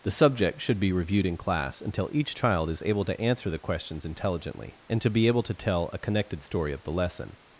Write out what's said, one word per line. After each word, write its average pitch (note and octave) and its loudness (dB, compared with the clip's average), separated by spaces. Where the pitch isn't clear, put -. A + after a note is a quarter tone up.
The G2+ 0
subject A#2+ 4
should A2 0
be F#2+ 4
reviewed F#2 2
in E2+ 0
class D#2 -2
until G2+ -2
each D3 -2
child F2 2
is D#2+ -4
able G2+ 0
to - -2
answer A#2 0
the D#2+ -2
questions D#2+ -6
intelligently, D#2+ -6
and A2+ 0
to A#2 2
be A2 4
able A#2+ 4
to G#2 -4
tell F2+ 0
a F2 -8
connected G#2 -2
story D#2 -2
of C2+ -8
the D2 -6
lesson. E2+ -4